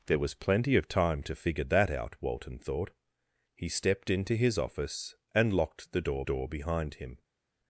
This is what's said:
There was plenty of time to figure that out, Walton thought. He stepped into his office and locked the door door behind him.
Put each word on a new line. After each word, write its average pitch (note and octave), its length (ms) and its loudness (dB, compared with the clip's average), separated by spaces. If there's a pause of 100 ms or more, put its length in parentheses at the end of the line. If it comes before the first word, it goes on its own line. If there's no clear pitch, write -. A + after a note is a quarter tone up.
There D#2 120 4
was C#2+ 140 0
plenty A#2+ 420 2
of F2+ 120 4
time E2 360 2
to - 120 -6
figure D#2 300 -2
that F2+ 260 4
out, A#1+ 300 -6
Walton C2 360 -6
thought. C#2 340 -4 (640)
He F2 140 -6
stepped - 400 0
into F#2+ 260 2
his A2+ 220 2
office - 580 -4 (180)
and A2 200 4
locked - 380 0
the F2+ 100 0
door C#2 260 -2
door C2+ 280 -2
behind D2+ 480 -2
him. B1+ 220 -12 (580)